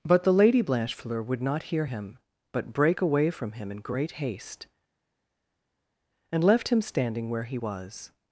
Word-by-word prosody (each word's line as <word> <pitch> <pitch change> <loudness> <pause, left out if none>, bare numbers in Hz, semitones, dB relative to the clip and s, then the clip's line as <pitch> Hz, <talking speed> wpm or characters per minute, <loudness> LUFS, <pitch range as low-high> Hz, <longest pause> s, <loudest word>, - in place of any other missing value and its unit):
But 180 +2 +5
the 185 - +5
Lady 225 +6 +7
Blanchefleur 120 - -3
would 125 +2 -4
not 140 +4 -2
hear 160 -3 -2
him, 110 -4 -8 0.4
but - - -4
brake 155 +6 +3
away 150 -2 +3
from 115 -10 -7
him 105 -3 -10
in 100 +1 -10
great 130 +8 -4
haste, 130 -9 -8 1.7
and 165 0 +1
left 220 +5 +5
him 235 -3 +3
standing 115 - -3
where 115 -1 -3
he 125 +1 -7
was. 105 -4 -8
130 Hz, 165 wpm, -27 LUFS, 115-170 Hz, 1.7 s, Lady